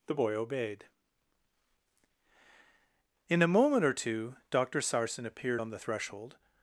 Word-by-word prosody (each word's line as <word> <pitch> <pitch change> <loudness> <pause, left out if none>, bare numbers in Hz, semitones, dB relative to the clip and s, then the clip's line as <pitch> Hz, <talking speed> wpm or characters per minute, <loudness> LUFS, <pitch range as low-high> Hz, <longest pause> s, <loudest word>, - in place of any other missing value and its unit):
The 155 - -2
boy 110 -6 +1
obeyed. 115 -2 -4 2.4
In 170 0 +3
a 170 - +8
moment 245 +8 +5
or 135 - +4
two 115 +1 -4
Doctor 130 +3 +1
Sarson 115 -1 -1
appeared 120 +1 -3
on 115 -1 -6
the 105 - -10
threshold. - - -7
120 Hz, 125 wpm, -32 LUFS, 115-150 Hz, 2.4 s, a